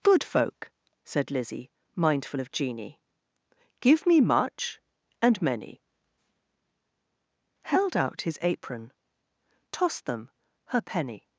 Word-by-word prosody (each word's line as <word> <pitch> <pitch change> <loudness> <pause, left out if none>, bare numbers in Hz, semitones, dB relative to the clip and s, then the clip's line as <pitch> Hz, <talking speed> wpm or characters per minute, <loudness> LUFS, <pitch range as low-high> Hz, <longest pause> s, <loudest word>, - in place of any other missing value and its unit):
'Good 400 -3 +7
folk,' - - -1 0.3
said 145 -2 -2
Lizzie, 125 -1 -5 0.3
Mindful 145 -5 +1
of 130 0 -5
Jeanie: 115 -7 -5 0.8
'Give 310 +7 +5
me 335 -3 +8
much - - +1 0.4
and 235 -1 +5
many:' - - -3 1.8
Held 385 -2 +1
out - - -1
his 165 -3 -4
apron, 125 -8 -4 0.8
Tossed 360 -3 -1
them 120 +1 -6 0.4
her 245 -2 +1
penny. 130 - -6
155 Hz, 105 wpm, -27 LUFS, -, 1.8 s, me